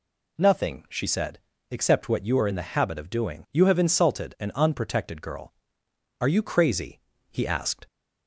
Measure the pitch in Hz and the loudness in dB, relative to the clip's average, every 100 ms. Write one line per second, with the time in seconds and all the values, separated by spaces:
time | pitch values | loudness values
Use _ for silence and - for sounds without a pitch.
0 | _ _ _ - 196 - 87 65 _ - | _ _ _ 2 4 4 -2 -4 _ -6
1 | 95 - 76 - _ _ _ 123 - 143 | -4 -2 -4 -8 _ _ _ -4 2 2
2 | - 107 101 127 104 92 85 147 110 76 | 2 -2 2 2 2 -2 -4 -2 -2 -4
3 | 80 117 101 76 - 151 185 175 175 - | -6 -4 -4 -6 -4 2 4 4 2 4
4 | 165 - - - 104 - 156 147 113 117 | 2 2 -10 -6 -6 0 0 0 -2 -2
5 | - 78 - 73 - _ _ _ _ _ | -4 -10 -8 -10 -12 _ _ _ _ _
6 | _ _ 127 185 214 - 165 98 65 - | _ _ 0 2 2 2 4 2 -6 -12
7 | _ _ _ - 76 80 - - - _ | _ _ _ -6 -2 -2 -4 -8 -12 _
8 | _ _ | _ _